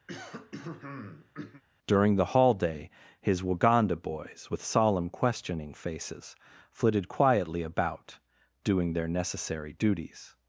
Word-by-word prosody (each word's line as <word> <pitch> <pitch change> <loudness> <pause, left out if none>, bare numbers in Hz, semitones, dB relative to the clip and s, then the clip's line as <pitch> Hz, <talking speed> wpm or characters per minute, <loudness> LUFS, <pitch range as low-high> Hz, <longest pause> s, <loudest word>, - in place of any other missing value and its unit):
During 100 0 +5
the 95 +6 +2
hall 130 -1 +8
day 80 -6 -4 0.3
his 95 -2 0
Waganda 95 0 +3
boys 80 -3 -10
with - - -6
solemn, 100 -6 +2
questioning 90 - -3
faces 80 0 -9 0.4
flitted 105 -5 +1
quietly 90 - +2
about, 80 0 -4 0.4
doing 90 -4 +1
their 80 -1 -2
necessary 80 -3 -4
duties. 100 -7 -3
90 Hz, 105 wpm, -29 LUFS, 80-105 Hz, 0.4 s, hall